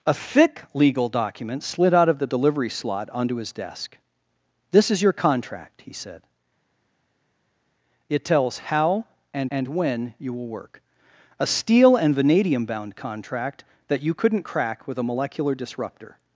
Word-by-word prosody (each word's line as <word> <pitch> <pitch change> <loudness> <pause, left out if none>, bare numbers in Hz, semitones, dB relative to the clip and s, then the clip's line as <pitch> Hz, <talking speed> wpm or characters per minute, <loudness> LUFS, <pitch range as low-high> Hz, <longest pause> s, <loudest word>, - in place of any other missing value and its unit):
A - - +5
thick 305 +3 +3
legal 140 -4 +3
document 115 +3 -4
slid 180 +3 +2
out 170 -1 +7
of 165 - +2
the 140 - -2
delivery 135 -1 0
slot 100 +2 -5
onto 125 0 -3
his 115 -3 -8
desk. - - -10 0.7
"This 205 +5 +6
is 205 -3 0
your 200 -2 +5
contract," 130 -8 -2
he - - -19
said. - - -12 1.8
"It 145 -1 -2
tells 145 -7 +1
how 165 +9 0 0.3
and 135 -2 -3
and 135 -2 -3
when 125 -7 -3
you 130 -3 -7
will 120 0 -8
work. 115 -2 -13 0.6
A - - 0
steel 250 +3 +6
and 150 -10 +2
vanadium 145 - +3
bound 105 -3 -8
contract 120 +5 -8 0.2
that 145 -1 -1
you 160 +2 -1
couldn't 220 +1 0
crack 115 -8 -4
with 130 -2 -7
a - - -2
molecular 135 +3 -3
disruptor." 125 -2 -10
140 Hz, 155 wpm, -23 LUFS, 120-165 Hz, 1.8 s, out